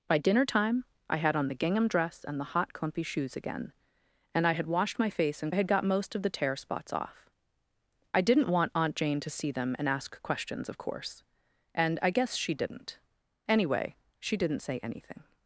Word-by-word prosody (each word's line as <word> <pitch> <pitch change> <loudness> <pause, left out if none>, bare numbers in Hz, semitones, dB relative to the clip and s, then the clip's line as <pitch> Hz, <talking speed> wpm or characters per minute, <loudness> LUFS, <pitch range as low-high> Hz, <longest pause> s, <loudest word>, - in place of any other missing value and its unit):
By 160 - +5
dinner 200 - +5
time 230 +1 +2 0.2
I - - +2
had 155 -1 +3
on 145 -2 +2
the 135 - -4
gingham 190 - +2
dress 170 -5 0
and 145 -1 -5
the 140 - -6
hot 175 +1 +1
clumpy 160 +1 -4
shoes 145 -5 -3
again; - - -6 0.6
and 165 0 +4
I 165 - +6
had 165 0 -2
washed 175 +5 0
my 225 -2 +3
face 155 -6 -1
in 155 - -2
I 180 - -2
had 200 -1 +3
got 195 0 +3
most 195 +2 +1
of 210 - -2
the 200 - +2
tear 140 -7 0
spots - - -7
off. - - -6 0.9
I 185 - +7
didn't 245 +8 +5
want 175 -1 +3
Aunt 160 -1 +2
Jane 145 -2 +1
to 155 - -6
see 150 0 -3
them 125 -1 -2
and 145 -2 -1
ask 135 0 -3
questions, - - -4
of - - -7
course. - - -7 0.5
And 165 0 +2
I 185 - +5
guess 255 +5 +1
she - - 0
didn't. - - -6 0.5
Anyway, 220 -1 +2 0.2
she 215 - -1
didn't 175 -7 0
say 130 -4 -4
anything. 115 - -10
165 Hz, 210 wpm, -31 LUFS, 150-200 Hz, 0.9 s, I